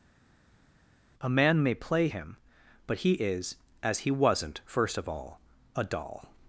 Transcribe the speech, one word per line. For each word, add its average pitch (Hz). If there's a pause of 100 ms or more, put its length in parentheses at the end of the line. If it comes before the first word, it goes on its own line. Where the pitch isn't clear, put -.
(1200)
A 131
man 143
may 123
play 165
him, 85 (500)
but 113
he 180
is 92 (260)
as 110
he 139
wasn't 113
first -
of 90
all 76 (340)
a 110
doll. - (140)